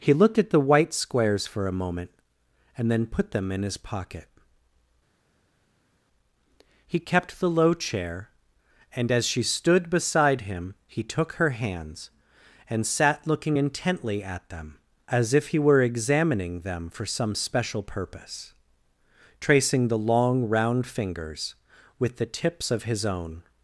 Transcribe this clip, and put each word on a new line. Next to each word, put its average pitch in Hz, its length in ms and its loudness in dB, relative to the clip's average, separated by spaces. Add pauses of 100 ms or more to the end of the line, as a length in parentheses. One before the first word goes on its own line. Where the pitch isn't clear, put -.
He 147 120 4
looked 214 260 6
at 208 100 0
the 165 100 6
white 147 360 4
squares 107 500 0
for 98 220 -4
a 92 100 -2
moment 90 320 -4 (680)
and 117 140 0
then 113 160 2
put - 260 -4
them 95 200 -2
in 95 100 -4
his 101 160 -4
pocket. - 500 -12 (2500)
He 170 140 -4
kept - 400 -2
the 180 100 2
low 165 240 4
chair, 92 540 -6 (680)
and 120 160 -2
as 120 160 2
she - 160 -2
stood 175 480 2
beside 151 520 2
him 92 340 -8 (100)
he - 180 -8
took - 300 -4
her 160 180 2
hands 90 580 -6 (600)
and 113 160 0
sat 147 400 0
looking 151 320 0
intently 139 680 -2
at 92 260 -10
them, 78 300 -12 (280)
as 120 280 2
if 147 140 4
he 156 100 0
were 143 240 6
examining 117 760 0
them 85 280 -8
for 104 160 -8
some 107 300 -4
special - 480 -4
purpose, - 720 -10 (840)
tracing 131 500 4
the 113 100 2
long 120 500 2
round 117 380 0
fingers 82 680 -6 (460)
with 120 180 -4
the 113 140 -4
tips - 400 -4
of 113 140 -2
his 110 200 -2
own. 85 380 -6 (220)